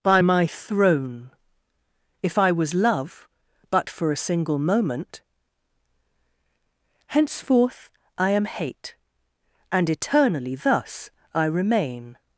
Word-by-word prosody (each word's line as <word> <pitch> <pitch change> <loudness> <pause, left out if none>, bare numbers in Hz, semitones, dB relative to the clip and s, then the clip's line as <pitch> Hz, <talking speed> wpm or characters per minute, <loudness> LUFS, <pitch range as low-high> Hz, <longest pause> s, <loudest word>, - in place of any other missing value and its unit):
By 190 -1 +6
my 180 -1 +4
throne! 140 - 0 0.9
if 185 0 -3
I 190 -3 +5
was 165 -1 -1
Love 185 - -1 0.4
but - - +1
for 160 -4 -2
a 145 - -4
single 165 -4 -1
moment, 185 +11 -1 1.9
henceforth 260 -4 +1 0.3
I 185 +1 +2
am 205 +1 +2
Hate 160 -10 -8 0.8
and 180 -3 +2
eternally 160 - +1
thus 130 - -1 0.2
I 160 0 +1
remain. 155 - -2
180 Hz, 100 wpm, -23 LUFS, 150-200 Hz, 1.9 s, By